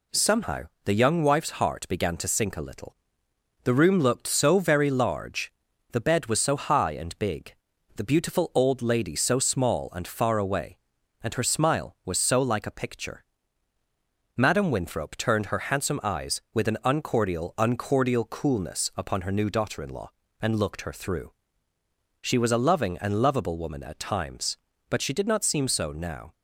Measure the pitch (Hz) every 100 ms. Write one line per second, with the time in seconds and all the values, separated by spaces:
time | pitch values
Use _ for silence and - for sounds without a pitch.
0 | _ - - 226 170 65 - _ - 101
1 | 127 170 147 147 - - 95 65 - 90
2 | 87 85 - - 104 85 69 60 - _
3 | _ _ _ _ _ _ - 123 175 190
4 | 131 113 - - 147 190 175 147 143 131
5 | 113 69 55 - - _ _ _ _ 120
6 | 156 165 - 107 - 139 - 143 85 69
7 | 82 - 104 71 - _ _ _ _ -
8 | 104 151 - - 165 - 131 127 117 117
9 | 87 73 - 127 - - 123 87 65 87
10 | 87 - 113 110 98 95 55 - _ _
11 | _ _ 113 - 120 - 156 123 67 _
12 | - 92 - 127 135 107 120 - - -
13 | - - _ _ _ _ _ _ _ _
14 | _ _ _ - 135 185 190 107 85 -
15 | 76 - - 110 98 98 - 139 - 147
16 | 104 82 69 - _ 113 110 110 127 151
17 | - 120 101 85 85 - 113 120 - 135
18 | 127 120 110 - 147 120 82 - - -
19 | - 101 90 98 104 110 104 - 69 64
20 | 52 _ _ _ 110 110 98 - - -
21 | - 82 62 _ _ _ _ _ _ _
22 | _ _ - 127 113 117 135 180 101 90
23 | 101 104 135 135 90 85 82 73 67 -
24 | - 101 71 64 - - _ _ _ 120
25 | - 139 202 220 - 147 131 - 80 73
26 | 87 65 57 _